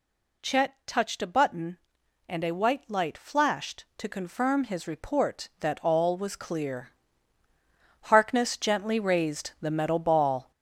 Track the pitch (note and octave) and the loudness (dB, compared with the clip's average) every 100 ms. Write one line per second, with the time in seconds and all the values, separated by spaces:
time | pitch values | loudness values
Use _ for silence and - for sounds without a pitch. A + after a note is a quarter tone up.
0 | _ _ _ _ - C4 C4+ _ - B3 | _ _ _ _ 0 2 2 _ -4 -2
1 | A3 - F#3+ B3 C#4 - E3 F3 _ _ | -2 -4 -2 2 2 0 -8 -10 _ _
2 | _ _ - F3 E3+ F3 A3+ C#4 - G3 | _ _ -8 -4 -4 0 0 0 -4 -4
3 | E3 - - C#4+ D4 D#3 - - - - | -4 -6 -4 0 0 0 -8 -14 -20 -12
4 | G#3 G3 F3+ - B3+ C#4 B3 F3+ - D#3 | -10 -8 -10 -2 0 0 -2 -6 -6 -10
5 | - C#4+ F3+ - - _ D#3+ C#3+ E3+ D#3+ | -4 0 0 -2 -16 _ -4 -2 2 2
6 | F3 F3+ G3 - - E3 C#3+ B2+ B2+ _ | 2 -2 -6 -8 -6 -4 -4 -6 -12 _
7 | _ _ _ _ _ _ _ _ _ _ | _ _ _ _ _ _ _ _ _ _
8 | - A3 G#3+ B3 A#3+ - - G#3 G#3 A3 | 6 6 6 0 0 -2 0 0 0 0
9 | G3 F3+ D#3+ D3 - _ D#3 D#3 D#3 E3 | 2 2 2 -4 -12 _ -2 -2 0 0
10 | E3 D#3+ C#3+ C3 - _ | 2 4 2 0 -6 _